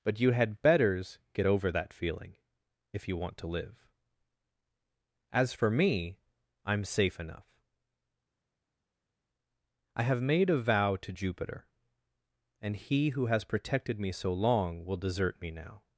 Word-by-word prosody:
But 105 +1 -1
you 125 +1 +6
had 115 -3 +1
betters 100 - +4
get 100 -1 +1
over 100 -1 +3
that - - -3
feeling, - - -6 0.6
if - - -8
you 95 - -3
want 90 0 -7
to - - -9
live. 85 0 -8 1.4
As 125 +1 +2
for 110 - +1
me, 100 - +1 0.4
I'm 105 0 0
safe 95 -2 +1
enough. 80 -2 -14 2.3
I 115 - +1
have 125 0 +1
made 165 +8 +4
a 160 - +4
vow 100 -5 +3
to 95 +1 -11
Jupiter, 95 -1 -7 0.9
and 105 -1 -5
he 140 +8 +1
who 130 -2 -1
has 110 -2 +1
protected 120 +2 -3
me 95 -2 -3
so 90 +1 -3
long 95 -4 +1
will 95 +2 -4
desert 95 0 -2
me 85 - -7
now. 80 0 -15
105 Hz, 145 wpm, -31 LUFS, 95-120 Hz, 2.3 s, you